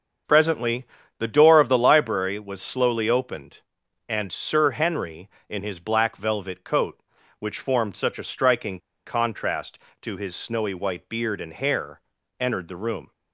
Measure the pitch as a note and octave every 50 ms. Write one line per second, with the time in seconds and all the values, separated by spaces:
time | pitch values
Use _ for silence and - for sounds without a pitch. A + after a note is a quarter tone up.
0 | _ _ _ _ _ - D3 D#3 D#3 D#3+ D#3+ E2+ B2 A#2+ A#2 C#3+ C3+ _ - -
1 | _ _ _ _ A2+ A2+ G#2 D3 D3+ D#3+ E3 D#3 D3 A2+ C3 A#2+ A#2+ C3 D3+ D#3
2 | C3 G#2+ G#2+ F#2+ F#2 F#2+ G2+ G#2 G#2 G2 G2 F#2+ - - - C3 B2+ B2 A#2 A2+
3 | A2 A2 A#2+ B2+ B2+ - F#2+ D#2 C#2 D2 - - _ _ _ _ _ _ _ _
4 | _ - A2+ G#2+ G#2 F#2 - - - - - D#3 D3+ C#3+ A#2+ A2 D#3 F3 E3+ B2+
5 | F#2+ E2 D#2+ D#2+ F#2+ _ _ _ _ _ G#2+ G2+ F#2+ G#2+ G2 E2+ E2+ G#2+ A2 A2
6 | A2+ A2+ - - G2 A2 G#2+ G#2 F2+ F#2+ F2+ _ _ - D3+ C#3+ A2+ E2+ - _
7 | _ _ _ _ _ _ _ _ - G#2+ - - - - C3 B2 A2+ G#2 F#2+ -
8 | C3+ B2 - - G2 - - - C3+ B2+ B2 A#2+ - G#2+ F#2+ F2+ _ _ _ _
9 | _ - - A#2+ A#2 A#2 G#2 - - F#2+ E2+ D#2 D2+ - - - _ _ _ _
10 | - A#2 G2+ F2+ G#2 F#2 F2 - - - A2+ A2+ A2 G#2 F#2+ F2 G2 G2 F#2 E2+
11 | _ _ A2+ A2+ A#2 A2+ G#2 F2 E2+ E2 D#2 F2+ B2+ C#3+ C#3 G2+ D2 D2 D2 _
12 | _ _ _ _ _ _ _ _ B2+ B2+ A#2 F#2+ E2+ D#2+ F2 F2 G#2 A#2 G#2+ E2+
13 | C#2 _ _ _ _ _